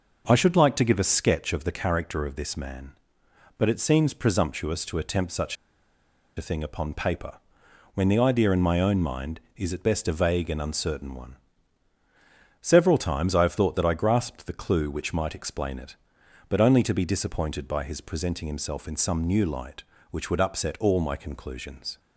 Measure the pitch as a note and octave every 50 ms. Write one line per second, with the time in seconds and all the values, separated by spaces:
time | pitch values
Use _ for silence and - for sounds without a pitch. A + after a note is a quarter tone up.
0 | _ _ _ _ _ - B2 B2 - - F3 F3+ D3+ C#3 - - B2+ A2 A#2 -
1 | F#2+ - - - - A#2 F2 D2+ - - - D#2 - F2+ - - - F#2 E2+ E2+
2 | E2 - - D#2 D2 C#2+ C#2 C#2+ D2 - - - C#2 C2+ C2+ C2 C2+ C#2 - _
3 | _ _ _ _ _ _ _ _ _ - _ - A2+ G#2+ A#2 - - - D#3 D#3
4 | D#3 C#3 - _ - A#2 F2+ G2+ F2 D2+ - - - D2+ D#2+ D2+ - - - E2
5 | D2+ - - G2+ F#2 F2 - - E2+ - - _ _ _ _ _ _ _ _ _
6 | _ _ _ _ _ _ _ - - - F2 D#2 D2+ - - - D#2 D#2 D2+ -
7 | - F#2+ F2 - - - - - _ _ _ _ _ _ - - - _ _ G2+
8 | F#2+ F#2+ G2+ A2+ B2 C3+ B2+ A#2+ A2 G2+ F#2+ F2+ F2+ E2+ E2+ F2 F#2 G2+ G2+ G2
9 | E2+ D2 B1+ C2 C2 D2+ D#2+ - _ _ _ - G2+ E2 F2+ F2+ _ A2+ G#2 -
10 | - - D#2+ D#2 F2 E2+ F2 F2+ E2 D#2+ D#2 D2+ D2 D#2 D#2+ - - F2 D2+ C2+
11 | C#2 C2+ C2 B1+ B1 B1 C2 _ _ _ _ _ _ _ _ _ _ _ _ _
12 | _ _ _ _ _ _ _ _ _ _ _ _ - - E3 F3 E3 F#3+ E3 -
13 | - - D2 C#2+ D#2+ F#2 F2+ F2 F2 E2+ - - G2+ F2+ - - E2+ E2+ E2+ D#2+
14 | - G#2+ A#2 A#2+ - - - - - - D2+ - - - G2+ E2 D2+ D2 C#2 D2
15 | - - - E2 D#2 D#2 - D#2 - - _ - C#2+ C2+ C2 B1+ B1 - - _
16 | _ _ _ _ _ _ - - _ _ G2+ F#2 G#2+ B2 C3+ B2+ G#2+ - F#2+ F#2
17 | F2+ E2 G#2 - - G#2+ - - E2 D#2 C#2+ D2+ C#2 C#2 D2+ D2 C#2+ C#2 D#2 -
18 | - - - D#2 F2+ F2 F2 - - D2+ D2 D2 - - D2 C#2+ - - D2+ -
19 | - - F2 E2 E2 E2+ F#2+ G#2+ G#2 E2 C#2+ B1+ B1+ C2 - - - _ _ _
20 | _ _ - D#2+ - - A2 F2 F#2+ F2+ - - - D#2+ - - G#2+ G#2 F#2 F2+
21 | E2 C#2+ C#2+ - - D2 C#2 - - C#2+ B1+ B1 - C#2 C2 B1+ - - - _
22 | _ _ _